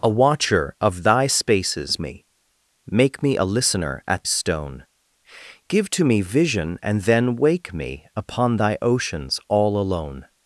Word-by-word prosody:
A 115 - +4
watcher 135 +7 +2
of 90 -5 0
Thy 125 +7 +4
spaces 95 -8 +1
me, - - -11 0.6
Make 125 +6 +1
me 140 -2 +1
a 95 - +1
listener 95 - 0
at - - -3
Stone, 70 -4 -2 0.8
Give 195 +1 0
to 175 -4 +1
me 110 -6 +3
vision 95 - 0
and 105 0 -2
then 115 +3 +2
wake 155 - 0
me 70 -4 -9
Upon 120 -1 -1
Thy 105 0 0
oceans 115 - -1
all 105 0 +2
alone. 80 -9 -5
105 Hz, 145 wpm, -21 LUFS, 90-125 Hz, 0.8 s, A